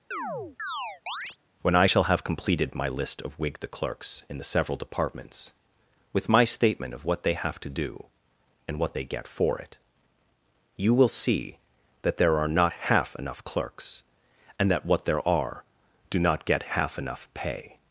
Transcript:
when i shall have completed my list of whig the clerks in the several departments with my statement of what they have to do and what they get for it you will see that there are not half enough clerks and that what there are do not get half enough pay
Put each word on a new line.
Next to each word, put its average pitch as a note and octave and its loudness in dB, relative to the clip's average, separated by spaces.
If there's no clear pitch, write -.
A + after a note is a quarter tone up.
when F2 2
i F2+ 8
shall G2 4
have F2 0
completed D#2 -2
my C2+ -2
list C2+ -4
of - -10
whig D2+ -4
the - -8
clerks - -6
in D2 -8
the C#2 -8
several D2+ 0
departments - -6
with - 0
my A#2 6
statement D#2+ 2
of C#2+ -14
what E2+ 0
they E2+ 2
have D#2+ -4
to - -8
do C#2 -6
and D2+ -6
what D#2+ -2
they C2+ -4
get A#1+ -8
for D2+ 0
it - -16
you G#2 4
will B2 8
see C#2 0
that E2+ 2
there E2 4
are D#2 0
not E2+ 4
half - 0
enough C#2 -8
clerks - -8
and G2 4
that E2 2
what E2+ 2
there D2+ 0
are C#2 0
do F#2 -2
not E2+ 2
get - -2
half - -2
enough B1+ -8
pay - -8